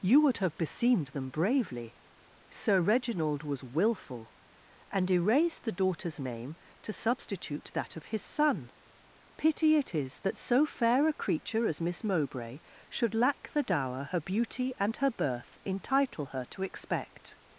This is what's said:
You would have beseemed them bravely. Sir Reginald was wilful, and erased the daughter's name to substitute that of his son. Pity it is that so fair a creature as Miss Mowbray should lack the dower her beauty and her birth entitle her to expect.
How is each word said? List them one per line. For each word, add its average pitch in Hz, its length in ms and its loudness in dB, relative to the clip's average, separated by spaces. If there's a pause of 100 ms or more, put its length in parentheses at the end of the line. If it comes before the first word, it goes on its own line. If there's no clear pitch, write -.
You 214 180 6
would 294 160 4
have 185 200 -2
beseemed 185 520 2
them 135 220 -4
bravely. 156 720 -2 (500)
Sir 196 300 2
Reginald 170 640 0
was 143 220 -2
wilful, 135 720 -2 (520)
and 185 220 0
erased 220 520 2
the 208 100 -2
daughter's 175 480 -2
name 127 340 -6 (280)
to 214 100 -6
substitute - 800 -4
that 143 240 -4
of - 80 -10
his - 160 -4
son. 226 500 -2 (640)
Pity 311 400 4
it - 180 0
is 135 260 -2
that - 180 -2
so 269 280 4
fair 254 440 2
a 294 40 0
creature 220 520 -2
as 170 160 -2
Miss 170 200 -2
Mowbray 143 600 -2 (260)
should - 260 0
lack 240 380 0
the 294 120 0
dower 135 480 0
her 170 100 0
beauty 240 580 -2
and 214 180 0
her 269 140 2
birth 127 540 -4
entitle 196 640 0
her 127 180 -4
to - 180 -8
expect. - 720 -6 (240)